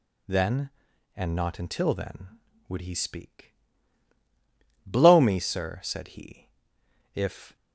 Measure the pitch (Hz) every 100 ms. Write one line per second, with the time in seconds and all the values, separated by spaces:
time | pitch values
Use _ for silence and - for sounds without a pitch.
0 | _ _ - 95 92 131 139 _ _ _
1 | _ - 87 85 87 - 87 - 175 92
2 | 87 - 92 - _ _ _ 92 90 87
3 | - 85 - - - _ _ _ _ _
4 | _ _ _ _ _ _ _ _ 98 107
5 | 165 175 120 92 - 92 82 90 - 82
6 | 80 - - - _ _ _ _ _ _
7 | _ - 98 - - _ _